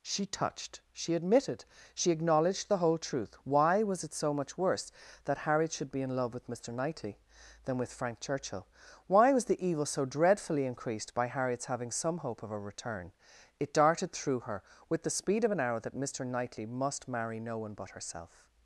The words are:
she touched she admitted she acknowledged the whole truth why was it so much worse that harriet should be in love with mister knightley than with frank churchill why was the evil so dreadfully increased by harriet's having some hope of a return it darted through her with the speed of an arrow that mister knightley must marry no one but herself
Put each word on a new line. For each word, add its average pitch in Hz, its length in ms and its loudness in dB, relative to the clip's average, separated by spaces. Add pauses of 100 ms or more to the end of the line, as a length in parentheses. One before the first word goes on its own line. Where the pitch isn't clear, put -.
she - 220 -4
touched - 560 -4 (100)
she - 220 -4
admitted 170 500 2 (300)
she - 160 0
acknowledged 165 600 2
the 208 80 4
whole 165 200 4
truth 120 460 -4
why 156 400 4
was 196 200 -2
it 156 120 -10
so 151 180 0
much 143 240 -4
worse 170 340 0 (340)
that 139 200 -2
harriet 156 260 2
should 143 200 -6
be 135 100 -2
in 131 140 -2
love 123 180 0
with 120 160 -10
mister 120 220 -8
knightley 120 480 -6 (460)
than 127 120 -2
with 123 160 -4
frank 120 260 -6
churchill - 480 -6 (380)
why 220 260 8
was 254 140 4
the - 180 2
evil 160 220 2
so 143 200 0
dreadfully 151 600 4
increased 120 480 -6
by 123 140 2
harriet's 123 380 -2
having 120 260 -4
some 165 260 -2
hope 139 240 -6
of 110 80 -10
a 107 80 -4
return 101 560 -8 (460)
it - 160 -4
darted 160 360 4
through 131 300 -2
her 104 220 -6 (260)
with - 140 -2
the 151 80 0
speed 214 320 0
of 226 80 2
an 185 80 0
arrow 120 200 0
that 113 140 -8
mister 135 320 -6
knightley 123 400 -4
must 131 420 -4
marry 113 320 -4
no 113 200 -6
one 107 160 -8
but 95 160 -10
herself - 580 -14 (160)